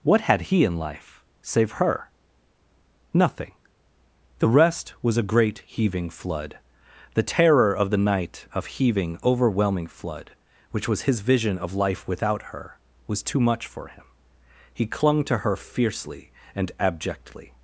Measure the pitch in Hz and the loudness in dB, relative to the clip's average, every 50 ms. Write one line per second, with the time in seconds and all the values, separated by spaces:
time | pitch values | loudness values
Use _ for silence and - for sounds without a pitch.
0 | _ 143 190 220 - - 110 90 85 - 190 185 131 92 85 82 80 76 73 - | _ 4 2 4 4 2 2 2 2 0 2 2 4 2 2 -2 -4 -6 -8 -12
1 | - - - - _ _ _ _ _ - - 117 113 110 - - 180 170 - - | -18 -20 -20 -20 _ _ _ _ _ -2 0 0 0 0 0 0 0 0 0 -2
2 | - _ _ _ _ _ _ _ _ _ _ _ _ _ _ _ _ _ _ _ | -6 _ _ _ _ _ _ _ _ _ _ _ _ _ _ _ _ _ _ _
3 | _ _ - 170 185 139 - - - - _ _ _ _ _ _ _ _ _ _ | _ _ 2 2 2 2 0 -6 -12 -12 _ _ _ _ _ _ _ _ _ _
4 | _ _ _ _ _ _ _ - 123 113 117 139 160 170 165 - - - - _ | _ _ _ _ _ _ _ 0 2 4 6 6 6 6 2 -4 -12 -16 -14 _
5 | - 120 110 117 110 92 110 117 113 110 107 - - - - - 110 101 90 90 | -2 0 0 0 0 2 2 4 2 2 -2 -8 -20 -12 -4 0 0 0 0 -2
6 | 87 82 - - - 90 82 76 76 76 - - _ _ _ _ _ - - - | -6 -6 -8 -10 -8 -6 -6 -6 -6 -10 -14 -18 _ _ _ _ _ -20 -20 -20
7 | - _ _ 117 107 - - - 170 165 151 131 113 101 95 92 101 98 104 101 | -20 _ _ -2 -2 0 2 4 4 6 6 6 4 2 2 0 -2 0 0 2
8 | 101 104 101 95 90 85 - - - - - 98 - - - - 135 123 107 101 | 2 2 0 0 -2 -6 -10 -20 -20 -8 -8 -8 -8 -8 -4 0 0 0 2 0
9 | 87 82 82 - - 123 127 123 127 113 95 98 104 101 98 90 82 80 - - | -2 -4 -6 -2 0 0 2 2 0 0 2 2 0 0 0 -2 -6 -8 -12 -12
10 | - 87 78 76 78 - - _ _ _ _ _ _ _ - 107 - - 107 - | -10 -10 -10 -10 -14 -16 -20 _ _ _ _ _ _ _ -6 -6 -2 -2 -4 -2
11 | - - 127 107 101 117 135 127 110 107 95 87 87 87 95 98 98 98 98 - | 0 -2 -2 -2 2 2 2 2 2 -2 -2 -4 -6 -6 -2 0 0 0 -2 -4
12 | - - 92 - - 107 107 101 - - - 73 - - - _ _ _ _ _ | -4 -8 -6 -4 -2 -4 -4 -4 -8 -12 -14 -14 -14 -16 -20 _ _ _ _ _
13 | _ - 104 - - - - 139 123 117 117 113 - - - - 76 - - - | _ -6 -6 -6 -6 -4 -2 0 2 2 0 -2 -6 -14 -14 -16 -16 -16 -18 -20
14 | - _ _ _ _ _ _ _ _ _ _ - - _ _ - 117 110 - - | -20 _ _ _ _ _ _ _ _ _ _ -20 -20 _ _ 0 0 0 2 4
15 | - 151 147 151 143 - 131 104 - 113 95 - - - - - 120 110 - - | 4 4 4 4 2 0 -2 0 0 -2 -2 -2 -6 -8 -2 0 0 0 0 -4
16 | - 76 73 76 - _ _ - - - - 98 95 92 - - 104 95 87 80 | -12 -12 -12 -14 -16 _ _ -20 -20 -12 -4 -4 -4 -4 -2 0 0 0 0 -2
17 | - 92 82 - - - - 76 80 - _ _ | -8 -8 -8 -8 -14 -18 -18 -18 -18 -18 _ _